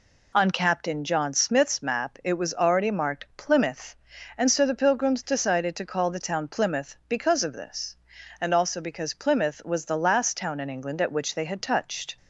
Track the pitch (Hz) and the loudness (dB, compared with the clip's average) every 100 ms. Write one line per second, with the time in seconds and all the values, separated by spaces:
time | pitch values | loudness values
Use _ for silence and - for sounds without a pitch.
0 | _ _ _ 208 190 - 180 170 - 151 | _ _ _ 2 2 4 2 2 -2 -4
1 | 147 165 143 139 - 240 285 - 139 123 | 0 0 2 0 2 4 2 0 -2 -2
2 | 127 - 185 175 170 - 170 180 208 196 | -4 -4 -2 0 -2 2 2 4 2 0
3 | 147 143 - - - 294 151 123 - - | -2 -4 -12 -16 2 4 4 -2 -18 -20
4 | _ - - - 254 - 277 262 277 247 | _ -20 -16 -2 0 4 2 4 2 4
5 | 269 254 - 269 220 175 175 170 190 190 | 2 0 0 0 2 2 0 -6 -6 0
6 | 180 180 - 165 151 - 208 147 143 - | 0 -2 -4 -4 -4 0 0 0 -4 -16
7 | _ 233 320 320 165 117 - - - - | _ -2 2 2 0 -6 -12 -10 -12 -14
8 | _ - - - 175 175 180 180 165 - | _ -20 -20 -8 2 2 2 -4 -8 -6
9 | 156 - 277 277 151 - - 170 - 156 | -8 -2 2 2 2 -2 -4 -4 -2 0
10 | 175 220 - - 180 143 139 131 135 160 | 4 2 0 -4 -6 -6 -6 -6 -6 -2
11 | 175 151 143 - 160 196 - 233 - - | 0 0 -4 -6 -6 -6 -2 -2 -2 -12
12 | - - | -12 -14